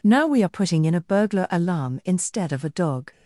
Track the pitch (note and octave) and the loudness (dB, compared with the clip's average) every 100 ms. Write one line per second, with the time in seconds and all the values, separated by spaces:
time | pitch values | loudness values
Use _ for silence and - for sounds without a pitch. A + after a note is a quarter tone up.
0 | G#3 B3+ D#4 C4+ F#3 - F#3+ D#3+ D#3+ F3 | 4 4 4 2 0 0 0 2 2 0
1 | - G3 G#3+ G3 F#3 F3 F3 E3+ B2+ C3 | 0 0 0 0 0 -2 0 -2 -4 -6
2 | - F3+ - A3+ E3 C3+ D3+ - E3 C3 | -2 -2 -2 -6 -4 -4 -6 -2 -2 -2
3 | - _ | -8 _